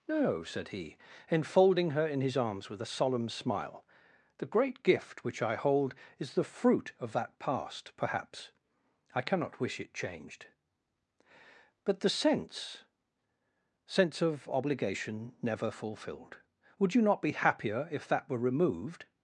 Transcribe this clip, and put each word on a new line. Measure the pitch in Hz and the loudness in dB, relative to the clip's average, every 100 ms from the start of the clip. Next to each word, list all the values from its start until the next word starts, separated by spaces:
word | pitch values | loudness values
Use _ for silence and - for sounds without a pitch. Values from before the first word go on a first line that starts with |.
| - | -2
"No," | 311 233 87 | 0 2 0
said | 82 104 - | -4 -8 -6
he, | 101 78 - - - - | -8 -8 -14 -20 -20 -2
enfolding | 165 - 190 190 180 175 | 0 4 6 8 6 2
her | 147 156 | 2 0
in | 139 | 0
his | 135 | 0
arms | 131 117 98 - | 2 0 -2 -8
with | 107 | -10
a | 113 | -8
solemn | - 135 127 117 | 0 0 2 -2
smile. | - 131 101 71 - _ - _ _ _ - | -4 -2 -2 -4 -12 _ -20 _ _ _ -12
"The | 139 | -2
great | 208 269 - | 0 0 0
gift | - 135 - - 123 | 2 2 0 -6 -6
which | - | -2
I | 117 110 | -2 2
hold | 143 139 135 - - _ | 2 4 2 -4 -20 _
is | 139 - | -4 -2
the | 156 | -4
fruit | - 247 - - - | 2 4 4 0 -10
of | 117 | -4
that | 123 113 _ | -4 -4 _
past, | - 123 73 - - - | -4 -4 -4 -12 -16 -4
perhaps; | 117 - - - - _ _ _ _ _ _ | -4 -2 -8 -18 -18 _ _ _ _ _ _
I | 131 | -6
cannot | - 185 110 - | 0 -2 -2 -4
wish | 110 - | -6 -4
it | - | -10
changed." | - 104 85 76 - - _ _ _ _ _ _ _ _ - - - _ _ | -8 -8 -8 -16 -18 -20 _ _ _ _ _ _ _ _ -20 -20 -20 _ _
"But | - 185 | -2 0
the | 202 | 0
sense | - 302 262 - - - - _ _ _ _ _ _ _ _ _ _ _ | 2 2 2 -2 -12 -14 -16 _ _ _ _ _ _ _ _ _ _ _
sense | - 175 - | 2 4 2
of | 165 147 - | 0 0 -2
obligation | 135 143 127 110 98 - 107 120 - | -2 0 -2 -2 -2 -6 -8 -10 -6
never | 120 110 113 | -4 -2 -4
fulfilled, | - 110 107 - 69 - - _ _ _ _ | -4 -10 -8 -10 -12 -14 -20 _ _ _ _
would | 190 | 2
you | 240 | 4
not | 214 196 | 4 4
be | 151 | 0
happier | 135 160 - 113 110 165 | 2 2 2 -2 -2 -4
if | 143 - | -6 -2
that | 147 - | -2 0
were | 123 | 0
removed?" | 123 131 170 85 120 170 - _ | 0 2 0 0 -8 -12 -20 _